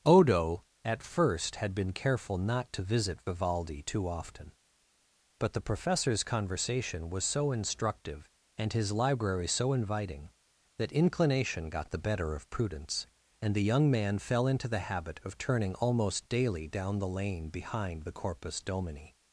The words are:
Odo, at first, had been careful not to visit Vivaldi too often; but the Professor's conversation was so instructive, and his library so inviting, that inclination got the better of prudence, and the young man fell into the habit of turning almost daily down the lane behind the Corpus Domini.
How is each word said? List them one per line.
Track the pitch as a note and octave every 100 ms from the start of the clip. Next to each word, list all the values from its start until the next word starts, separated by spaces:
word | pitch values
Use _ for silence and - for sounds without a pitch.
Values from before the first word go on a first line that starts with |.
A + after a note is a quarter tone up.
Odo, | D3 F#3 D3+ F2+ E2 E2+ - _
at | A2+ A2+
first, | - - D3+ E2 - -
had | G#2+
been | G2 F#2+
careful | F#2 C3+ C3 - F#2
not | G2 B2 B2
to | -
visit | F#2 A#2 G#2 D#2+
Vivaldi | - F2 F2+ F2 E2 D2
too | - G#2+ F2+
often; | E2+ - - D#2 - _ _ _ _ _ _ _ _
but | A#2+
the | A2+
Professor's | - G#2+ - F3+ C#3 A2
conversation | - A#2 G2 F2+ - B2+ - E2 E2
was | F#2
so | - C#3+ D3
instructive, | A#2+ F#2+ - A2+ - - D2 - _ _ -
and | G#2+
his | A#2 G2+
library | G#2 B2+ C3 G#2 F#2
so | F2 - B2
inviting, | C3+ G2+ G#2+ G2 C#2+ D2+ _ _ _ _ -
that | A2
inclination | D3 E3+ - D#3+ C3+ B2+ - D#2+
got | D2+ -
the | -
better | G#2+ G#2 D#2+
of | D2+ -
prudence, | - A2 D#2 C#2+ - - _ _ _
and | A2
the | G2+
young | G2+ B2+ D3+
man | A#2+ G2+ G2+
fell | - A#2+ C3
into | C3+ B2
the | G#2+ -
habit | F#2 E2 D#2+
of | G2 -
turning | - B2 G2
almost | F#2 A#2+ A#2+ G#2 - -
daily | A#2+ B2+ E2+ D#2+
down | G2+ F#2+ G2+
the | F#2+
lane | F#2 G2+ F2 D#2+
behind | F2 - A#2 G2 D#2+
the | D#2
Corpus | - G2 E2 E2+ -
Domini. | - F#2+ F2 D2 D2+ _ _